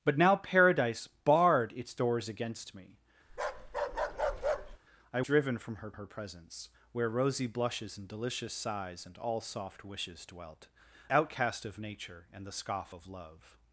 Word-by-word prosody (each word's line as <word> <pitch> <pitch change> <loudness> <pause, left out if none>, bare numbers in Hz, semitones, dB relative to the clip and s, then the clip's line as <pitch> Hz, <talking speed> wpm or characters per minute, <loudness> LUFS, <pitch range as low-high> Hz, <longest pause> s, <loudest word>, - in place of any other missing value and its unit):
But 150 -2 +3
now 185 +4 +9
Paradise 180 - +5
barred 150 -6 +5
its 120 -1 -9
doors 120 -2 0
against 115 +1 -7
me; 95 -3 -20 2.1
I 125 +1 0
driven 135 -3 +3
from 115 -1 -10
her 105 0 -11
her 105 -1 -13
presence, 90 -5 -12 0.2
where 120 -1 0
rosy 130 +2 +1
blushes 120 -4 -4
and 95 - -13
delicious 115 +1 -5
sighs 95 -6 -6
and 90 +3 -19
all 115 -1 -3
soft 95 -1 -9
wishes 95 -4 -8
dwelt, - - -17 0.4
outcast - - +2
of 105 -1 -10
nature 100 -5 -11
and 100 0 -13
the 100 - -12
scoff 95 -4 -5
of 90 0 -17
love! 80 -9 -17
110 Hz, 145 wpm, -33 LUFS, 95-125 Hz, 2.1 s, now